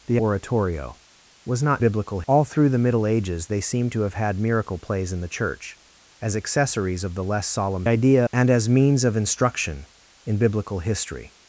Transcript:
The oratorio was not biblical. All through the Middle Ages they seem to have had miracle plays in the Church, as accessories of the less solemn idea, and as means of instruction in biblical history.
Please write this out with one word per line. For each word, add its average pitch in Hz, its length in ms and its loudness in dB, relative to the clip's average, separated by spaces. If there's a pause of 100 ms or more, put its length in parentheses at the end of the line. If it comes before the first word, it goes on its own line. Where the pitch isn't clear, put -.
The 120 120 2
oratorio 98 840 0 (460)
was 123 180 -2
not 143 200 2
biblical. 104 480 0
All 143 180 4
through 147 240 2
the 127 100 2
Middle 120 260 2
Ages 95 420 0
they 104 140 -2
seem 123 300 -2
to 113 100 -2
have 101 140 -2
had 104 240 -2
miracle 110 400 0
plays 95 340 -4
in 90 80 -4
the 87 60 -6
Church, - 520 -6 (400)
as 107 160 -4
accessories 101 680 -2
of 90 120 -6
the 95 80 -4
less 101 240 -2
solemn 95 380 -2
idea, 120 460 4
and 123 180 4
as 113 180 2
means 135 360 4
of 110 100 2
instruction 101 720 -2 (380)
in 107 140 -2
biblical 104 420 0
history. 80 560 -6 (120)